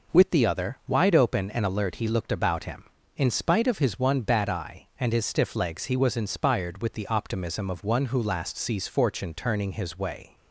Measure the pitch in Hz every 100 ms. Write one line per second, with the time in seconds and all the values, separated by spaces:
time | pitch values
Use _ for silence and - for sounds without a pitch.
0 | _ 165 190 156 104 85 92 - - 123
1 | 185 165 120 107 95 117 104 98 98 -
2 | - 113 - 87 92 82 - - - _
3 | _ - 131 - - 190 233 220 131 98
4 | 131 139 107 113 101 90 78 82 _ _
5 | 123 117 - - 127 113 87 82 - 127
6 | 127 120 104 - 143 120 87 92 117 -
7 | 101 110 - 98 87 - 98 87 101 120
8 | 135 127 104 90 85 - - 104 - -
9 | 117 - 92 - 120 104 98 85 90 90
10 | 95 - - _ _